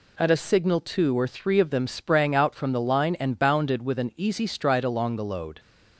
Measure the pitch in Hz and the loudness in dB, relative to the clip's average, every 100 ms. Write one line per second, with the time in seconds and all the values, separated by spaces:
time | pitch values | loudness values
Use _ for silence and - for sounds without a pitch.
0 | _ - 165 165 - 196 180 170 - - | _ -4 0 0 4 4 4 2 -2 0
1 | 151 123 127 - 190 196 165 135 123 - | 2 2 -2 -4 0 2 2 0 -2 -6
2 | - 156 147 139 147 - 135 123 120 135 | 0 2 2 2 0 0 -2 -2 0 0
3 | 156 175 135 117 139 151 147 127 123 127 | 0 -2 -4 0 2 2 0 -2 -2 -4
4 | 123 - 208 214 226 - 147 127 127 117 | -6 -4 -6 -4 -6 -4 0 0 -2 -2
5 | 117 113 104 95 80 78 _ _ _ | -4 -4 -6 -6 -8 -12 _ _ _